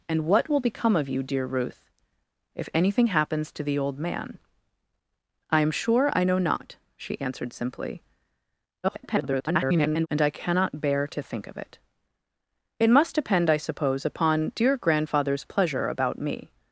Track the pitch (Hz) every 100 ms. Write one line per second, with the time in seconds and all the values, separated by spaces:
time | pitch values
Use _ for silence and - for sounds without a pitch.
0 | - 160 156 214 - 285 247 - 226 190
1 | 139 135 131 135 127 127 120 - _ _
2 | _ _ _ _ _ - 151 160 185 202
3 | 233 175 151 156 151 - 143 143 139 135
4 | 170 - - - _ _ _ _ _ _
5 | _ _ _ _ _ 156 151 - - 233
6 | 285 - 185 185 170 - - - _ _
7 | - - 135 - 123 - 123 - - -
8 | _ _ _ _ _ _ _ _ 190 -
9 | - 214 135 135 - 170 175 170 151 156
10 | 165 151 147 - - 175 190 156 143 139
11 | 143 - - 110 - - - - _ _
12 | _ _ _ _ _ _ _ _ 226 247
13 | 330 - - 185 170 151 - 147 143 135
14 | 151 - 160 156 156 - 240 269 - 156
15 | 156 147 139 139 - - 175 135 117 123
16 | 127 - 147 - - _ _